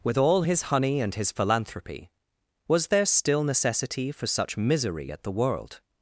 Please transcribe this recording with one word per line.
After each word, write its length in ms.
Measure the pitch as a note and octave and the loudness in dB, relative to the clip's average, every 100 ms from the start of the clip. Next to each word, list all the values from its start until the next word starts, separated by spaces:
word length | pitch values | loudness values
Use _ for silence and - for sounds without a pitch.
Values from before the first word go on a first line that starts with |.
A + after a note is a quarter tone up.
With 140 | A#2+ A#2 | 0 4
all 240 | C#3 F#3+ | 4 4
his 220 | E3 F3 | 2 0
honey 380 | - C#3 C3+ C#3+ | 0 0 2 0
and 120 | G#2+ | -2
his 160 | G#2+ G#2 | -2 -6
philanthropy, 800 | - G2+ A2+ A2 - - D2 F2 _ _ _ _ _ - | -2 2 2 0 -12 -12 -14 -14 _ _ _ _ _ 0
was 200 | E3 D#3+ | 0 2
there 180 | G3+ G3+ | 2 2
still 380 | - - D3 | 0 2 2
necessity 680 | D3 C3+ B2 A2+ C3 - C3 | 0 0 0 -2 -6 -4 -6
for 140 | - A2+ | -6 -4
such 300 | - F#2+ - | -4 -4 -2
misery 560 | A2 D#3 A#2 D#2+ C#2 | 0 2 0 -4 -8
at 140 | D2+ | -8
the 80 | G2+ | -6
world? 480 | G2 C3 E2+ - - _ _ | -2 0 -2 -8 -18 _ _